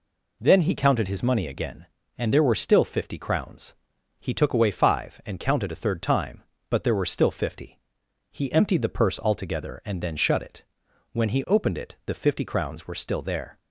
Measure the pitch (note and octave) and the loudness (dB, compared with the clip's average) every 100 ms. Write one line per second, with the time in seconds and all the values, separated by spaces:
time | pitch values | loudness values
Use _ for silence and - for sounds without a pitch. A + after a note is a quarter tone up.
0 | _ _ _ _ A#2+ F#3+ D#3 C3 C#3 A#2 | _ _ _ _ 4 6 4 2 2 2
1 | F#2+ F#2+ A#2+ A#2+ D#2 C2+ D2+ - - _ | 0 0 0 0 -2 -6 -8 -8 -20 _
2 | _ - A#2 C#3 C#3+ G#2+ - G3+ B2 - | _ -4 0 4 4 2 4 4 4 -2
3 | - D#2+ - F2 C2 - - _ _ _ | -4 -10 -4 -4 -4 -12 -12 _ _ _
4 | _ _ - - D3 A#2 A2 - C#3 C#2+ | _ _ -6 0 2 4 2 4 2 2
5 | G#1+ - - F#2 - C#3 F#2+ D#2+ A2 F2 | -6 -14 -10 -4 -2 -2 -2 -2 -2 -2
6 | - B2 D2 - _ _ _ A#2+ B2+ G#2 | 0 0 -2 -10 _ _ _ -2 0 0
7 | F2+ - G#2 - F#2+ - C2+ _ _ _ | 0 2 0 0 -6 -6 -18 _ _ _
8 | _ _ _ - C#3 - G#3 E3+ A2+ - | _ _ _ -6 0 2 2 2 0 2
9 | G#2 - A2 G#2 F2 E2 D2 B1+ - F#2 | 2 2 0 -2 -2 -4 -6 -10 -6 -4
10 | F2 D#2 - C#3+ - - _ _ _ _ | -4 -2 0 0 -4 -16 _ _ _ _
11 | _ A2+ A2 B2+ - G#3 A2 D#2 A#1+ - | _ -2 0 -2 2 2 2 -4 -8 -12
12 | - F2+ D3 - - G2+ D2 E2 - E2+ | -8 0 0 0 -4 -2 -4 -8 -8 -8
13 | - D#2+ D#2 F2 C2 - _ | -4 -4 -2 -6 -6 -16 _